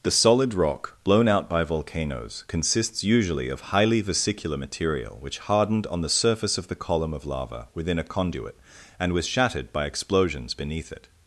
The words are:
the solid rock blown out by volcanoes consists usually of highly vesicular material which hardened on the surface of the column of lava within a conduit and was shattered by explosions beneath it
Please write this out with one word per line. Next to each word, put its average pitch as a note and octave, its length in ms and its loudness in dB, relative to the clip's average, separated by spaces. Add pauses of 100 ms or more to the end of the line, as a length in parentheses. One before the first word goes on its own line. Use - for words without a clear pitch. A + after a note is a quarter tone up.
the F#2 60 2
solid A#2+ 460 4
rock D2+ 480 0
blown G#2+ 240 6
out G2+ 200 2
by E2 160 2
volcanoes D2+ 840 -4
consists - 560 -2
usually F2+ 460 2
of C2+ 120 -6
highly A2 400 2
vesicular F#2 560 -2
material C2+ 640 -4
which C#2 200 -10
hardened G#2 480 2
on F2 120 -4
the D#2+ 80 -2
surface A2 480 0
of F2+ 120 -8
the F2 80 -6
column D#2+ 360 -2
of D2 140 -8
lava B1+ 480 -6
within E2 240 -2
a D#2+ 60 -2
conduit D#2+ 520 -4 (420)
and F2+ 140 0
was F2 160 0
shattered A#2 460 -2
by D2 140 -2
explosions D#2 680 0
beneath D2+ 380 -6
it - 160 -16 (180)